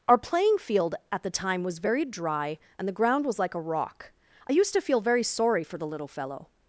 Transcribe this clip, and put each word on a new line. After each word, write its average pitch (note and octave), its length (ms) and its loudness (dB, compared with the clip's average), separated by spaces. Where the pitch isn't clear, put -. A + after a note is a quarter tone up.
Our A#3+ 100 8
playing G4 400 2
field F3+ 380 0
at G3 120 -4
the F#3+ 60 -4
time F#3 340 -2
was F3 160 -4
very A3+ 260 0
dry D#3 520 -4
and F#3+ 100 -4
the G3 60 -4
ground A#3+ 320 2
was A#3+ 140 -2
like F3+ 160 -2
a E3+ 60 -4
rock. D#3+ 500 -4
I C4 60 0
used F4+ 220 4
to G4 80 2
feel B3+ 200 2
very A#3+ 220 2
sorry A3+ 400 2
for E3+ 140 -8
the D#3 100 -4
little D3+ 200 -6
fellow. C3+ 420 -8